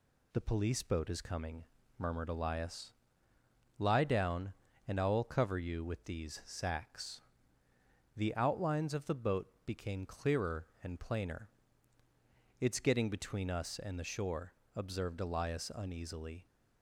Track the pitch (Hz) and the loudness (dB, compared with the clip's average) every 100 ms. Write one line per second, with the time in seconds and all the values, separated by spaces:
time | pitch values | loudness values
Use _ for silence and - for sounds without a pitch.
0 | _ _ _ 117 - 110 107 127 - 90 | _ _ _ -2 2 2 4 0 2 2
1 | 78 85 - 85 80 80 80 _ _ - | 2 -4 -2 -4 -4 -8 -12 _ _ -4
2 | 87 82 82 82 80 82 82 - - _ | -2 0 -2 0 0 0 -2 -6 -14 _
3 | _ _ _ _ _ _ _ - 104 117 | _ _ _ _ _ _ _ 0 4 6
4 | 147 113 90 87 98 - _ _ - 98 | 6 4 4 2 -4 -8 _ _ -2 2
5 | 95 107 117 - 113 92 85 82 82 87 | 4 4 2 2 2 2 0 -2 -2 -4
6 | - 82 78 - - - 92 80 - - | -4 -6 -6 -10 -12 -4 0 0 -4 -10
7 | - - _ _ _ _ _ _ _ _ | -10 -10 _ _ _ _ _ _ _ _
8 | _ - 107 110 127 - 170 151 156 143 | _ -2 0 2 2 2 2 2 0 -2
9 | 143 139 113 95 - _ - 110 110 98 | -2 0 4 2 0 _ -8 -6 -4 -4
10 | 92 - 143 143 90 80 82 _ 92 87 | -6 -2 2 2 2 -2 -6 _ -8 -8
11 | - 113 92 82 104 _ _ _ _ _ | -4 -2 -2 -6 -10 _ _ _ _ _
12 | _ _ _ _ _ _ 127 - - 120 | _ _ _ _ _ _ 0 2 4 4
13 | 110 98 - 104 92 87 82 - 101 90 | 4 0 -4 -2 0 0 -2 -6 -6 -4
14 | 85 - 95 80 90 _ _ - 95 92 | -4 -2 0 -2 -4 _ _ -8 -4 -2
15 | 90 85 90 82 85 82 - - 98 85 | -2 0 0 0 0 -2 -4 -4 -4 -4
16 | 82 82 80 85 - _ _ _ | -6 -6 -8 -10 -14 _ _ _